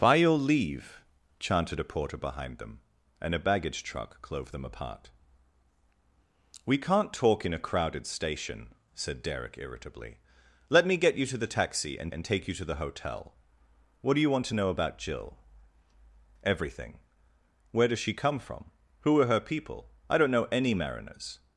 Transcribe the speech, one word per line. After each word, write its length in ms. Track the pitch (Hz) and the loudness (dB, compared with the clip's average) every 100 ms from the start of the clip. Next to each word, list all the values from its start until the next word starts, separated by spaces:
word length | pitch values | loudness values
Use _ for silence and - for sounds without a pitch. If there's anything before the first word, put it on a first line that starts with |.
"By 140 | 117 | 8
your 240 | 156 170 156 | 6 6 4
leave!" 640 | 135 151 85 65 - - _ _ _ _ | 4 2 2 -4 -12 -20 _ _ _ _
chanted 420 | - 90 82 73 | 0 0 2 -4
a 40 | |
porter 340 | 76 82 71 - | -4 -4 -4 -4
behind 400 | 69 67 65 60 | -6 -6 -10 -10
them, 240 | 55 57 _ _ _ _ | -14 -16 _ _ _ _
and 140 | 85 | -2
a 100 | 85 | 0
baggage 380 | 92 101 78 - | 2 0 0 -6
truck 360 | - 65 55 - | -8 -10 -10 -14
clove 260 | - 73 64 | -8 -8 -8
them 160 | 71 | -10
apart. 460 | 64 - 64 53 - _ _ _ _ _ _ _ _ _ _ _ _ _ _ - | -10 -10 -10 -10 -18 _ _ _ _ _ _ _ _ _ _ _ _ _ _ -12
"We 140 | - 139 | -2 -2
can't 340 | 156 196 202 | 2 0 0
talk 320 | - 117 104 | 2 4 4
in 80 | 92 | 0
a 60 | 80 | -4
crowded 480 | - 92 80 71 - | -2 0 0 -4 -10
station," 680 | - 82 76 - 57 55 _ _ | -6 -4 -4 -8 -10 -14 _ _
said 260 | - - 65 | -10 -8 -6
Derek 380 | 80 67 58 - | -6 -6 -8 -12
irritably. 580 | 67 58 73 58 57 - _ _ _ _ _ | -12 -12 -14 -14 -16 -18 _ _ _ _ _
"Let 180 | 160 175 | 4 4
me 100 | 180 | 4
get 200 | 170 120 | 2 2
you 100 | 127 | -4
to 100 | 123 | -4
the 80 | |
taxi 540 | 113 - 90 - 76 69 | -4 0 0 -2 -6 -8
and 120 | 80 | -8
and 120 | 82 | -8
take 240 | 82 101 - | -2 -2 -2
you 60 | |
to 120 | 82 | -8
the 100 | 82 | -6
hotel... 580 | 78 73 - 73 55 - _ _ _ _ _ _ _ | -4 -6 -6 -8 -10 -12 _ _ _ _ _ _ _
What 100 | 127 | 0
do 80 | 143 | 2
you 80 | 151 | 4
want 160 | 135 123 | 2 0
to 80 | |
know 140 | 110 98 | 0 0
about 300 | 90 78 - | 0 -2 -4
Jill?" 400 | - 67 52 - _ - - _ _ _ - - _ _ | -8 -8 -8 -16 _ -20 -20 _ _ _ -20 -20 _ _
"Everything. 560 | 98 95 73 - 57 - _ _ _ _ _ _ _ | -2 0 -2 -6 -14 -16 _ _ _ _ _ _ _
Where 160 | 113 120 | 2 4
does 120 | 117 | 4
she 140 | - | -2
come 240 | 104 143 143 | 0 0 -2
from? 320 | - - - _ _ _ | -8 -14 -14 _ _ _
Who 180 | 147 151 | 4 6
are 80 | 123 | 6
her 140 | 120 | 4
people? 480 | 120 156 - 52 - - _ | 2 -6 -6 -12 -12 -20 _
I 80 | 160 | 4
don't 160 | 139 | 6
know 100 | 123 - | 4 4
any 240 | 123 127 | 2 4
Mariners." 640 | 98 71 58 52 - - - _ | 2 0 -4 -12 -14 -14 -14 _